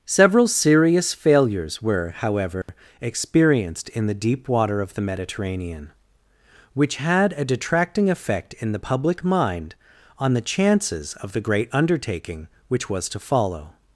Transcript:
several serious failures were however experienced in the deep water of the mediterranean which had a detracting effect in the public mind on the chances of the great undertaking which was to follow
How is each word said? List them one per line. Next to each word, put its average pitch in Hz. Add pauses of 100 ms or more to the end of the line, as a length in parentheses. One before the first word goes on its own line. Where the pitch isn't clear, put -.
several 202
serious 165
failures 110
were 92
however 95 (260)
experienced 120
in 110
the 104
deep 113
water 110
of 95
the -
mediterranean 92 (840)
which 143
had 180
a 147
detracting 170
effect 113
in 110
the 104
public 143
mind 107 (440)
on 135
the 120
chances 190
of 98
the 113
great 107
undertaking 113 (180)
which -
was 95
to -
follow 90 (180)